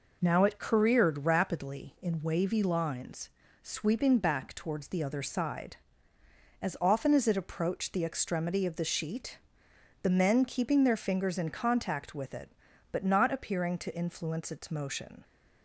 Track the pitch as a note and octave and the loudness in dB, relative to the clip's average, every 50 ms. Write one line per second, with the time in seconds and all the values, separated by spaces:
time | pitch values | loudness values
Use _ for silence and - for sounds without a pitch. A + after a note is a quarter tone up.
0 | _ _ _ _ F3+ F3 E3+ F3+ G3 G#3 - _ - - A#3 A3 G#3+ A3+ B3 B3+ | _ _ _ _ 2 4 6 6 6 4 2 _ -2 2 4 4 6 6 6 6
1 | G3+ E3 C#3+ C#3+ C#3 E3 D#3+ E3 F#3+ - F3 C#3 C#3 C3+ C#3 C#3 A#2+ C#3 - _ | 6 4 2 0 0 2 2 2 2 0 -2 -4 -4 -8 -8 -10 -12 -14 -16 _
2 | - F3 E3 D#3 D3 D#3+ D#3+ F3 G3 F#3 A3+ A3 G3+ F#3 E3+ E3 E3 D3+ C3 B2 | -4 -4 -2 -2 -2 0 0 0 0 2 0 0 0 2 0 0 0 -2 -4 -6
3 | B2+ - - - - - _ _ _ _ _ _ _ - - - - G#3+ A3+ A3 | -8 -12 -12 -14 -16 -18 _ _ _ _ _ _ _ -14 -12 -2 0 0 2 4
4 | C#4 C4+ C4 A3 F3 E3+ D3 C3 - - - - - E3 D3+ D3+ D3 - - F3 | 4 4 4 4 4 0 0 -2 -6 -10 -14 -10 -8 -6 -6 -6 -8 -6 -4 -4
5 | D3+ C#3 C#3+ C#3+ C#3 - - F#3+ E3 D3+ B2 - - - - - _ _ _ _ | -4 -2 -4 -6 -6 -4 -4 -4 -4 -4 -4 -8 -10 -12 -14 -18 _ _ _ _
6 | _ _ _ _ - - - - - - _ _ F#3 F#3+ - - F3 F3+ G#3 A#3 | _ _ _ _ -20 -20 -20 -20 -20 -20 _ _ -6 -6 -4 0 2 2 2 2
7 | - D4 D4 C#4+ A3 A#3 G3+ F#3+ F3 - - - E3+ E3+ - - - - - F#3 | 4 4 4 4 4 2 0 0 -2 -8 -6 -2 -2 -2 -2 -4 -8 -6 -4 -2
8 | E3 E3 - - - - F3 D#3+ E3 F3 F3 G3 F#3+ F3+ D#3+ - D#3+ - - - | -2 -2 -4 -6 -4 -2 -2 -2 -2 -2 -2 -2 -2 -2 -2 -4 -4 -4 -4 -4
9 | D#3 D3 G3 B3+ - - - - _ _ _ _ _ _ _ _ - _ _ _ | -6 -6 -8 -10 -10 -12 -16 -16 _ _ _ _ _ _ _ _ -20 _ _ _
10 | - F#3+ F3+ F#3 F#3 G3 A3 B3+ C4 - - - A#3+ - C#4+ C#4+ C4+ B3+ A3+ - | 0 2 4 4 4 6 6 4 2 2 0 -4 0 4 4 4 6 4 2 2
11 | - - F#3+ F#3+ F#3+ F#3+ E3+ F#3 E3 D#3+ - - - A#3 A#3+ A#3+ - G#3 D#3 C#3+ | 0 -2 0 0 0 -2 -2 -2 -4 -4 -4 -2 0 0 0 0 0 -2 -4 -4
12 | - - - D3 C3+ - - - - _ _ _ _ _ _ _ _ _ - D3+ | -6 -8 -8 -8 -8 -8 -8 -12 -12 _ _ _ _ _ _ _ _ _ -4 -2
13 | - F#3+ G3 G3 A3+ - - - - - G3+ F3+ F3 F3 F3+ F3 - - - E3+ | 2 4 4 4 4 2 0 -4 -4 -4 -2 -2 0 -2 -2 -4 -4 -6 -4 -4
14 | F3 E3+ - - E3+ D#3+ D#3+ E3 - - D#3+ D3+ - - D#3+ D3+ C#3+ C#3 - - | -4 -4 -4 -6 -6 -4 -4 -4 -6 -8 -12 -12 -8 -8 -6 -6 -4 -6 -6 -8
15 | - - - - - _ _ _ _ _ _ _ | -10 -12 -16 -20 -20 _ _ _ _ _ _ _